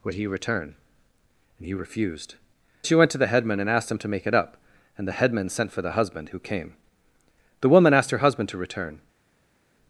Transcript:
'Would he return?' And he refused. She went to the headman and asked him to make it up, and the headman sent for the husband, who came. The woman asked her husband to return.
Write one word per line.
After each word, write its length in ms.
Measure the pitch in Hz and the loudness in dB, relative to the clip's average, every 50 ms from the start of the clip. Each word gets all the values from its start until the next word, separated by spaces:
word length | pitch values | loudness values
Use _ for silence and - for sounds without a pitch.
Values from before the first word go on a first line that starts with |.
| _ | _
'Would 120 | 104 85 | -8 -6
he 120 | 98 107 | -4 -4
return?' 480 | 101 95 92 - - 117 95 78 73 73 _ _ _ _ _ _ _ _ _ _ _ _ _ _ _ _ | -4 -4 -6 -4 -4 -4 -4 -6 -10 -16 _ _ _ _ _ _ _ _ _ _ _ _ _ _ _ _
And 100 | _ - | _ -10
he 60 | 90 98 | -8 -8
refused. 640 | 92 82 - - 110 107 92 80 76 - - - _ _ _ _ _ _ _ _ _ - | -8 -8 -8 -4 -4 -4 -4 -4 -8 -14 -18 -20 _ _ _ _ _ _ _ _ _ -2
She 120 | - 165 | 2 6
went 140 | 165 165 156 | 6 6 4
to 60 | - | 4
the 80 | 135 131 | 0 0
headman 340 | 101 117 123 117 113 104 98 | 2 2 0 2 0 -2 -2
and 80 | 101 | 0
asked 220 | 104 117 120 - - | 0 0 0 0 -2
him 60 | 113 104 | -6 -6
to 80 | - | -4
make 180 | 104 104 95 - | -4 -6 -4 -4
it 80 | 104 - | 0 -2
up, 220 | - 82 - - _ _ _ _ _ _ _ _ | -2 -2 -2 -12 _ _ _ _ _ _ _ _
and 100 | - 101 | -8 -8
the 100 | 92 92 | -8 -2
headman 320 | - 123 131 117 107 95 90 | 0 0 0 0 -2 -4 -4
sent 220 | - - 113 95 | -4 -4 -6 -4
for 100 | - 98 | -4 -6
the 100 | 87 87 | -6 -2
husband, 380 | 85 107 110 95 - 82 76 - | 0 0 -2 -2 -4 -14 -14 -12
who 100 | - 92 | -14 -14
came. 340 | - - 107 90 78 82 - _ _ _ _ _ _ _ _ _ _ _ _ _ _ _ _ _ | -8 -8 -8 -8 -8 -10 -16 _ _ _ _ _ _ _ _ _ _ _ _ _ _ _ _ _
The 100 | - 131 | 4 6
woman 240 | 156 185 175 156 143 | 8 8 8 8 6
asked 180 | 135 131 - | 4 2 0
her 120 | 135 110 131 | -2 2 2
husband 240 | 143 131 - 110 - | 2 2 2 -6 -6
to 80 | - | -4
return. 440 | 92 90 - - 104 90 78 73 73 _ _ _ _ _ _ _ _ _ _ _ _ _ _ _ _ _ | -8 -8 -8 -8 -10 -8 -10 -10 -16 _ _ _ _ _ _ _ _ _ _ _ _ _ _ _ _ _